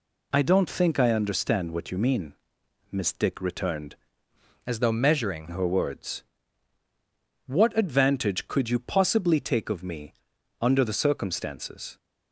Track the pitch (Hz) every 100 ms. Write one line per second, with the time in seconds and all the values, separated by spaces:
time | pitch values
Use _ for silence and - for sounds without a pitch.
0 | _ _ _ 143 139 190 190 - 180 143
1 | 120 110 101 95 - 107 85 82 - 92
2 | 123 127 76 - _ _ _ _ _ 98
3 | 87 - 101 - 92 - 92 78 73 -
4 | _ _ _ _ _ _ - 113 117 113
5 | 135 151 110 80 80 90 90 92 78 -
6 | - - _ _ _ _ _ _ _ _
7 | _ _ _ _ - 139 220 220 190 127
8 | 135 135 104 92 - 143 117 120 - 196
9 | 185 220 175 156 - 120 - 92 90 80
10 | 73 _ _ _ _ _ 120 135 113 104
11 | 143 143 98 - 80 69 - - - -
12 | _ _ _